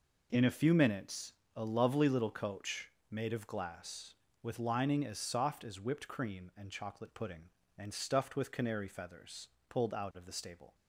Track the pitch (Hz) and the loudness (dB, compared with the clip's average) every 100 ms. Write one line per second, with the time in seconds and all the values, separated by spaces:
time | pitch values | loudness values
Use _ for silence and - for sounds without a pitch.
0 | _ _ _ 123 123 - 151 170 131 98 | _ _ _ 4 4 6 6 8 6 4
1 | 95 - - _ _ - 110 113 123 143 | -6 -10 -10 _ _ -6 0 6 6 6
2 | 147 131 107 - 104 98 - - - _ | 4 4 0 0 -4 -4 -6 -6 -8 _
3 | _ 104 113 113 104 107 87 85 - - | _ -4 -2 -2 -4 -4 -4 -6 -12 -12
4 | - - _ _ 117 113 117 117 139 143 | -14 -20 _ _ -8 -2 2 4 4 2
5 | 131 104 - 120 143 - 120 95 107 147 | 0 -4 -2 0 0 -2 -12 -6 -4 -4
6 | - - 117 92 90 - 98 - 101 - | -4 -4 -4 -4 -12 -12 -10 -6 -8 -8
7 | 107 - 107 82 85 _ _ - 101 - | -14 -6 -6 -6 -14 _ _ -12 -8 -6
8 | - 135 - - 127 - 120 110 98 - | 0 0 2 -4 -2 -2 0 -2 -4 -8
9 | 87 87 - - - _ _ 131 113 110 | -12 -12 -16 -16 -16 _ _ 0 0 0
10 | 101 90 87 - 95 85 58 _ | -4 -8 -10 -10 -10 -14 -20 _